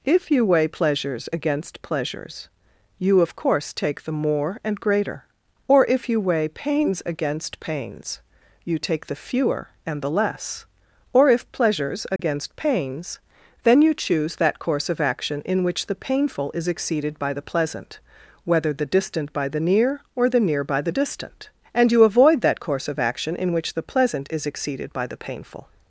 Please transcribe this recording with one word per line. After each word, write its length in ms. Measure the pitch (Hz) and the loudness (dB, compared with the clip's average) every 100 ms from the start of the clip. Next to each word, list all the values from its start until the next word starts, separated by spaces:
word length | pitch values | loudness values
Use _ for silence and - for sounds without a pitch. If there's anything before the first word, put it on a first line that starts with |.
If 260 | - 349 - | 4 2 4
you 140 | 277 | 2
weigh 220 | 214 165 156 | 4 2 2
pleasures 600 | - 160 143 139 120 - | 0 0 0 -4 -6 -6
against 520 | 165 156 143 - - | -4 -2 -2 -6 -16
pleasures, 680 | - 151 127 - - - - _ _ _ _ _ | -6 -4 -4 -8 -14 -16 -18 _ _ _ _ _
you 240 | 185 190 | 4 4
of 140 | 170 | 4
course 360 | - 285 165 - | 0 0 0 -2
take 340 | - 165 147 | -4 -4 -4
the 60 | - | -6
more 480 | 156 151 147 147 208 | -2 0 0 -2 -4
and 160 | 220 208 | -6 -2
greater; 460 | 208 202 190 80 _ _ _ _ - | 0 0 0 -6 _ _ _ _ 4
or 180 | 277 | 6
if 240 | - 254 - | 6 2 0
you 100 | 226 | 0
weigh 280 | 185 160 156 | 2 0 0
pains 560 | - 285 285 240 185 | -4 -2 0 0 -2
against 540 | - 165 151 151 - - | -6 -4 -2 -4 -8 -10
pains, 600 | - 156 110 80 - - _ _ _ _ | -6 -6 -6 -10 -12 -12 _ _ _ _
you 160 | - 160 | -4 -4
take 260 | - 160 | -2 -4
the 100 | - | -4
fewer 520 | 143 - 240 254 120 - _ | -10 -4 0 0 -2 -6 _
and 160 | - 147 | -8 -4
the 80 | 143 | -2
less; 560 | 170 214 - - - - _ _ _ _ | 0 -2 -4 -12 -12 -16 _ _ _ _
or 160 | 247 285 | 4 6
if 220 | 240 - | 4 0
pleasures 560 | - 226 196 139 202 - | 0 0 2 -4 -6 -6
against 440 | 185 165 143 - | -4 -2 -4 -8
pains, 640 | - 302 226 135 139 180 - _ _ _ _ | -4 0 0 -2 -8 -12 -16 _ _ _ _
then 200 | 226 262 | 4 6
you 100 | 311 | 6
choose 440 | 302 - 165 151 - | 2 0 0 0 0
that 200 | 160 - | 0 0
course 320 | - 147 - | -2 -2 -2
of 100 | 160 | -2
action 440 | 143 123 - 143 | -2 -2 -6 -6
in 180 | - 185 | -2 0
which 220 | 180 175 | 0 -2
the 160 | - 190 | -6 -8
painful 480 | - 269 285 - 143 | -2 0 0 -2 -4
is 120 | 170 170 | -4 -4
exceeded 520 | 170 - 156 147 147 | -4 -4 -2 -4 -4
by 120 | 143 | -4
the 120 | 143 | -4
pleasant, 560 | - 170 160 - - - _ - - _ | -4 -2 -2 -4 -14 -20 _ -20 -20 _
whether 300 | - 165 156 | 0 0 2
the 140 | 143 143 | -2 0
distant 440 | 190 - 165 147 | 0 0 -6 -4
by 140 | 147 135 | -4 -2
the 120 | 151 | -2
near 420 | 165 202 247 285 _ | 2 2 2 -2 _
or 140 | - 247 | -2 2
the 100 | 240 | 2
near 240 | 196 143 | 2 0
by 180 | 143 139 | 0 -2
the 160 | 160 262 | 0 -2
distant; 540 | 285 - - _ - _ _ | -4 -6 -14 _ -20 _ _
and 160 | 240 240 | 2 4
you 120 | 233 | 6
avoid 380 | 220 214 285 302 | 6 8 6 6
that 180 | 156 123 | 2 0
course 280 | - 135 - | -2 -4 -4
of 100 | 143 | -2
action 380 | 120 - - | -2 -2 -6
in 180 | 170 180 | -2 0
which 220 | 170 - | 0 -2
the 80 | - | -8
pleasant 500 | - 262 254 143 139 | -4 0 0 0 -4
is 140 | 156 151 | -4 -4
exceeded 440 | - - 135 139 | -6 -6 -6 -6
by 120 | 135 | -6
the 120 | 123 - | -6 -6
painful. 500 | - 127 - - - _ _ | -10 -10 -10 -16 -18 _ _